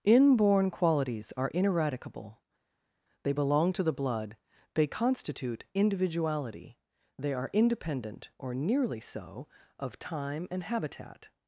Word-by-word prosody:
Inborn 210 -5 +7
qualities 135 -12 0
are 130 +1 -1
ineradicable; 155 - -1 0.8
they 140 - +1
belong 145 +4 +3
to 185 0 -1
the 160 - +2
blood; 110 -5 -3 0.4
they 155 -1 +4
constitute 150 - -2
individuality; 165 - 0 0.4
they 145 0 -2
are 125 +1 -4
independent, 165 - 0
or 130 -2 -6
nearly 210 - 0
so, - - -10 0.3
of - - -7
time 150 +3 -5
and 185 0 -4
habitat. 230 +4 -6
155 Hz, 115 wpm, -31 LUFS, 135-195 Hz, 0.8 s, Inborn